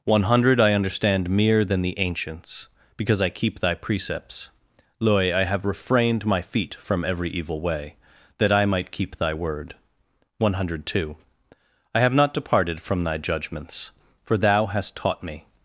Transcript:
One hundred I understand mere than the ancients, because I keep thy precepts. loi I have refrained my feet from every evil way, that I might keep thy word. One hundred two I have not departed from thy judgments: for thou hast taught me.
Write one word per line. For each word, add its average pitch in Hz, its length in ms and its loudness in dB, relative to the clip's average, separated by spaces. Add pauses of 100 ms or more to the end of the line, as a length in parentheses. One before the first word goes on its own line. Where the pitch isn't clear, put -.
One 107 180 4
hundred 120 360 4
I 107 140 6
understand 98 560 0
mere 107 340 4
than 92 200 0
the 90 160 -4
ancients, 85 680 -6 (280)
because 107 240 2
I 92 80 2
keep - 300 -4
thy 87 160 0
precepts. - 760 -6 (500)
loi 101 320 2
I 92 120 2
have 95 240 -2
refrained 117 600 0
my 101 160 2
feet - 360 -4
from 90 280 -2
every 87 260 -2
evil 80 300 -6
way, 78 360 -4 (420)
that 101 140 4
I 101 120 4
might 95 280 0
keep - 240 -6
thy 78 180 -2
word. 78 400 -6 (640)
One 104 140 2
hundred 85 340 -4
two 78 300 -2 (800)
I - 20 2
have 123 160 2
not 143 180 4
departed 87 480 0
from 90 220 -2
thy 80 160 -2
judgments: 78 720 -6 (320)
for 113 140 0
thou 104 300 4
hast 98 300 -4
taught - 280 -4
me. 80 240 -10 (180)